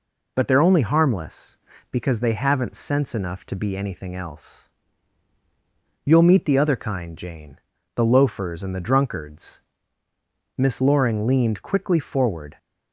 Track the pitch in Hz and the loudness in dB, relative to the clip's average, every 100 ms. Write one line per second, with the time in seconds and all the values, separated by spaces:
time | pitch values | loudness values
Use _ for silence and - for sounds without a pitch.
0 | _ _ _ - 123 135 175 180 104 151 | _ _ _ -4 2 4 4 4 2 2
1 | 151 98 78 - - - _ - _ 123 | 2 0 -4 -12 -18 -20 _ -20 _ -4
2 | - 110 117 107 139 139 123 - - 147 | -2 0 0 0 0 0 -2 -6 -2 -2
3 | 143 113 92 90 - 95 104 95 98 92 | -2 -4 -4 -6 -8 -4 -4 -2 -6 -6
4 | 92 92 87 73 - - _ _ _ _ | -8 -8 -8 -10 -14 -16 _ _ _ _
5 | _ _ _ _ _ _ _ _ _ _ | _ _ _ _ _ _ _ _ _ _
6 | 139 165 170 185 - 135 147 127 - 92 | 4 6 8 6 4 2 2 0 -2 -6
7 | 85 80 90 80 76 67 _ _ _ - | -8 -10 -10 -10 -16 -20 _ _ _ 0
8 | 113 127 139 - 90 85 95 92 90 135 | 4 4 4 0 -6 -4 -6 -4 0 0
9 | 139 87 76 76 - - _ _ _ _ | 0 -4 -8 -14 -16 -16 _ _ _ _
10 | _ _ _ _ _ - 131 - 131 143 | _ _ _ _ _ -2 -2 2 2 4
11 | 123 110 110 131 117 104 - 196 - 170 | 2 0 0 2 2 -2 -2 -4 0 -2
12 | - 135 123 85 73 - _ _ _ | 0 0 0 -2 -10 -16 _ _ _